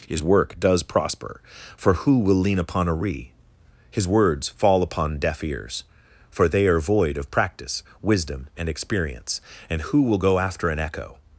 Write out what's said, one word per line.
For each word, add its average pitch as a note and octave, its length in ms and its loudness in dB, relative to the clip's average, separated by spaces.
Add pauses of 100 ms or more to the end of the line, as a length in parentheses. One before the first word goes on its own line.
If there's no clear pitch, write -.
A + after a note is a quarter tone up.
His D#2+ 140 -4
work E2+ 380 2
does F2+ 240 4
prosper, - 580 -4 (360)
for G2 160 2
who C3+ 260 2
will G2 160 4
lean F#2+ 240 2
upon F2 280 -2
a E2+ 60 0
re? E2 380 -6 (580)
His G2 180 -4
words F2+ 420 2
fall F#2+ 340 2
upon D#2 360 -4
deaf D#2+ 240 -4
ears, B1 420 -8 (440)
for F2+ 180 0
they G2 200 2
are E2+ 120 4
void E2 380 0
of C#2 140 -8
practice, - 520 -4 (180)
wisdom, D2 560 -2
and E2+ 100 -4
experience, D#2 760 -6 (280)
and E2 120 -2
who D3 200 2
will A2+ 160 2
go F#2 220 2
after F#2 300 -2
an D#2 100 -2
echo? - 400 -8 (180)